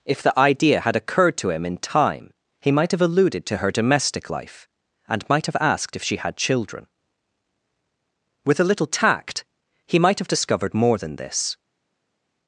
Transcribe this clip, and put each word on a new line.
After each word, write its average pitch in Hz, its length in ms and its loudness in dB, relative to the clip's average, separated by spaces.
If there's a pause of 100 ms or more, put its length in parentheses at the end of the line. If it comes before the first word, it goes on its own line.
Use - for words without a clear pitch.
If - 180 -4
the - 140 2
idea 139 440 4
had 113 140 0
occurred 165 420 0
to 95 140 -2
him 82 140 -4
in 87 120 -4
time 104 540 -2 (300)
he 143 120 2
might 156 180 2
have 175 100 0
alluded 170 440 2
to 107 120 -4
her 98 140 0
domestic 123 580 0
life, - 400 -10 (400)
and 110 220 -2
might 147 160 0
have 160 140 -6
asked 143 360 -2
if - 60 -6
she - 140 -4
had 87 200 -6
children. - 520 -4 (1600)
With 143 140 2
a 185 40 4
little 175 240 2
tact - 560 -2 (420)
he 170 140 2
might 185 180 4
have 185 100 -8
discovered 101 480 -2
more 113 240 2
than 76 200 -8
this. - 400 -8 (920)